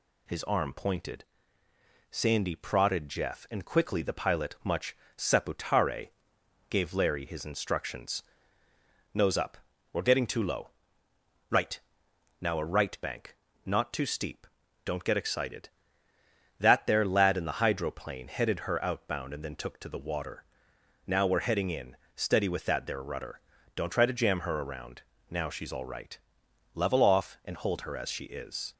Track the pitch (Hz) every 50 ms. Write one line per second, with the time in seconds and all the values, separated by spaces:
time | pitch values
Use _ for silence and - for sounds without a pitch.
0 | _ _ _ _ _ - 87 82 - - 104 92 78 71 67 - - 101 95 85
1 | - - 60 - - _ _ _ _ _ _ _ _ _ _ _ _ _ _ _
2 | _ _ - - - 113 113 107 98 90 82 _ - - - 98 98 101 95 85
3 | 76 73 - 85 76 62 - - - - 113 101 - - - 165 165 - 104 87
4 | 80 - - - - 98 87 80 76 76 - - - 101 85 80 - - - _
5 | - - _ - - - - 104 - - 76 - - - 143 127 95 69 58 57
6 | 53 - _ _ _ _ _ _ _ _ _ _ _ _ - 98 90 82 95 95
7 | 92 82 76 71 67 - 85 76 - 78 73 - - - - 76 - - - 62
8 | 58 - - - _ _ _ _ _ _ _ _ _ _ _ _ _ _ _ _
9 | _ _ _ 104 104 98 87 87 76 - - - - _ _ _ _ _ - 85
10 | 90 123 127 135 123 - - 120 101 85 67 55 - - _ _ _ _ _ _
11 | _ _ _ _ _ _ _ _ _ _ 110 110 110 - - - _ _ _ _
12 | _ _ _ _ _ _ _ _ 85 85 85 80 78 82 90 104 104 95 - _
13 | - 71 60 60 _ - - _ _ _ _ _ _ 95 98 107 120 - - -
14 | 143 - - - - 82 - _ - - _ _ _ _ _ _ _ - 90 90
15 | - - 107 104 - - - - 71 65 57 - - - _ _ _ _ _ _
16 | _ _ _ _ _ _ _ _ _ _ _ _ 98 107 120 - - - 107 107
17 | 107 95 92 98 98 98 95 90 82 80 - - 113 113 101 87 87 78 - -
18 | - 80 69 64 64 - - - 120 110 101 80 - - 90 - - 92 85 -
19 | _ - 78 69 65 67 71 73 76 76 73 - - 80 - _ - 78 - 71
20 | 67 76 76 73 69 65 - - _ _ _ _ _ _ _ _ _ _ _ _
21 | _ - 92 95 98 92 92 87 - 123 110 101 95 92 82 71 64 64 - _
22 | _ _ _ - - - - 113 101 95 87 85 - - 80 69 67 71 69 67
23 | 67 71 71 67 - 55 - - _ _ _ _ _ - _ - 85 87 - 120
24 | 120 123 127 117 120 104 95 87 87 87 80 76 71 67 67 64 60 60 62 -
25 | - _ _ _ _ _ 85 85 80 76 - - 82 71 71 65 65 64 62 58
26 | 57 - - - _ _ _ _ _ _ _ _ _ _ _ 82 87 95 127 135
27 | 123 101 95 95 92 - - _ _ - 90 - - 104 87 - - 78 71 65
28 | 62 - - - 71 - - 67 60 50 - - - - -